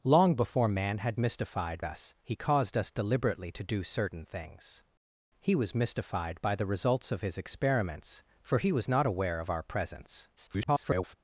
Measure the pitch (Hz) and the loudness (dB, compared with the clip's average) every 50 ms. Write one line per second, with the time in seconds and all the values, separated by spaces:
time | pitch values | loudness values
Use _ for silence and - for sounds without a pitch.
0 | - 131 147 165 190 185 147 110 117 - - 131 117 107 101 95 98 101 104 107 | 4 6 8 8 8 6 6 4 0 2 4 2 4 4 4 2 0 0 -2 -2
1 | 104 120 107 113 117 120 - - 117 - - 101 87 85 85 80 80 78 73 - | -2 -2 0 0 0 0 0 -2 -4 -4 -2 -4 -4 -4 -4 -6 -6 -8 -8 -8
2 | - - - _ _ - 113 - - - 147 143 123 - - 113 95 - _ - | -10 -12 -12 _ _ -8 -8 -4 0 2 2 2 2 2 0 -2 -2 -2 _ -2
3 | 104 104 123 127 - 117 87 - 90 87 - - 98 - 113 101 90 - - - | 0 0 0 2 2 0 0 -2 -8 -10 -8 -8 -4 -2 -2 -2 -2 -2 -2 -2
4 | 104 95 - 82 78 - - 90 80 78 80 - - - - - _ _ _ _ | -2 -2 -4 -10 -12 -10 -10 -10 -10 -12 -16 -16 -14 -14 -14 -16 _ _ _ _
5 | _ _ _ _ _ _ _ _ - - 202 151 113 95 - 117 120 - - - | _ _ _ _ _ _ _ _ 0 2 4 4 2 2 2 0 0 2 0 -4
6 | - - - 92 85 85 82 - - 104 101 95 107 95 101 90 - 127 127 127 | -4 -2 -4 -4 -4 -4 -6 -2 -2 -2 0 0 0 0 0 2 2 2 2 2
7 | - - 123 92 - 95 80 98 - - - - - 135 135 123 101 87 76 - | 0 -4 -4 -2 -2 -4 -4 -4 -6 -6 -4 0 0 2 2 2 0 0 -4 -8
8 | - - - - _ _ _ _ _ - - 120 - 196 175 123 101 - 127 135 | -10 -12 -12 -12 _ _ _ _ _ 0 0 2 2 2 2 2 2 2 2 4
9 | 147 127 92 90 95 90 85 82 82 92 87 80 - - - 104 85 - - - | 4 2 2 2 0 0 0 -2 -2 -2 -2 -4 -4 -4 -2 -2 -2 -2 -6 -12
10 | - - - - - _ _ - - - - 95 - - 147 143 - - - 92 | -12 -12 -12 -12 -12 _ _ -16 -14 -4 -4 -2 0 2 0 0 2 2 0 0
11 | 90 - - _ | 0 -2 -8 _